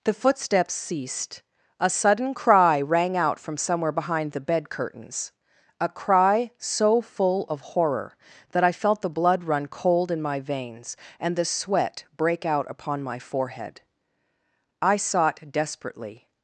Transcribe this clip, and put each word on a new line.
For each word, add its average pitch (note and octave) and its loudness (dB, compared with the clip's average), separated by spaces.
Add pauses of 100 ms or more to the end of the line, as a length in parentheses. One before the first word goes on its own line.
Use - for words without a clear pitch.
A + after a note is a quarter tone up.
The G#3+ 0
footsteps G3+ 0
ceased, - -8 (360)
a F#3 2
sudden A3 2
cry F3+ 6
rang E3+ 0
out D#3 0
from D#3 -8
somewhere E3 -2
behind D#3 -2
the C#3+ -6
bed D#3 -2
curtains, - -8 (440)
a E3+ -4
cry G3+ 2
so A3 2
full F#3+ -2
of D3 -8
horror, C#3 0 (360)
that F3+ 2
I F3+ 4
felt G#3 0
the F3+ -4
blood F3 2
run D3 -2
cold F3 0
in D#3+ -2
my C#3+ -4
veins, B2+ -8 (240)
and E3+ -2
the E3+ 0
sweat - -2 (100)
break E3+ -2
out D3 0
upon C#3+ -6
my B2 -6
forehead. B2 -8 (1000)
I F#3+ 4
sought D#3+ 0
desperately A#2 -6 (140)